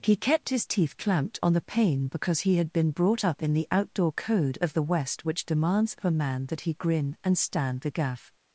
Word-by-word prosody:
He 210 0 +5
kept 290 +10 +1
his 255 -3 0
teeth 160 -7 0
clamped 190 -1 -1
on 175 - +4
the 170 - +3
pain 160 -12 +1
because 165 +2 -1
he 190 -2 +3
had 170 -2 0
been 160 -2 +2
brought 190 +8 +1
up 170 -6 0
in 150 -1 0
the 155 0 0
outdoor 185 -3 +1
code 155 -6 -1
of 175 -4 -1
the 160 - +1
West 150 -4 -1
which 160 +1 -2
demands 175 +7 +1
of - - -24
a 180 - +2
man 135 -4 -1
that 160 +3 -6
he 165 - -2
grin 155 -3 -1
and 185 -1 +2
stand 130 -9 0
the 150 +3 -4
gaff. 135 -6 -4
165 Hz, 230 wpm, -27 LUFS, 150-185 Hz, -, He